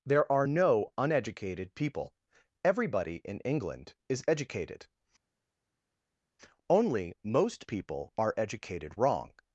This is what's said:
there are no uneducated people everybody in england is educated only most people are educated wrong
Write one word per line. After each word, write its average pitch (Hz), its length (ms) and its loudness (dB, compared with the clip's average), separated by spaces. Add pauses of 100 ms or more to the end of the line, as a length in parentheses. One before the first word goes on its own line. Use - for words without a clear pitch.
there 147 280 2
are 139 160 4
no 143 520 4
uneducated 101 760 -2
people - 400 -4 (500)
everybody 123 600 0
in - 160 -8
england 92 560 -4 (120)
is 127 200 -2
educated 147 580 -4 (1800)
only 151 420 4 (100)
most 147 440 0
people 73 500 -6
are 110 220 2
educated 92 600 -6
wrong 104 340 0 (220)